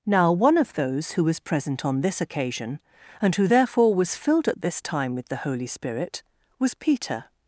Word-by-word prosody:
Now 185 Hz, -5 st, +5 dB
one 260 Hz, -, +5 dB
of 305 Hz, -7 st, +1 dB
those 145 Hz, +2 st, -3 dB
who 175 Hz, -, +1 dB
was 165 Hz, 0 st, 0 dB
present 140 Hz, -3 st, -3 dB
on 135 Hz, -1 st, 0 dB
this 190 Hz, +1 st, -1 dB
occasion 130 Hz, -4 st, -4 dB, 0.4 s
and 195 Hz, -4 st, +3 dB
who 200 Hz, -1 st, +3 dB
therefore 235 Hz, -1 st, +5 dB
was 185 Hz, -2 st, +1 dB
filled 310 Hz, +1 st, +1 dB
at -, -, -1 dB
this 175 Hz, 0 st, -3 dB
time 135 Hz, -6 st, -3 dB
with 125 Hz, -1 st, -8 dB
the 135 Hz, -, -4 dB
Holy 125 Hz, -4 st, -5 dB
Spirit 135 Hz, +6 st, -6 dB, 0.4 s
was 260 Hz, -1 st, +1 dB
Peter. 295 Hz, -5 st, -2 dB
170 Hz, 195 wpm, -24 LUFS, 135-215 Hz, 0.4 s, Now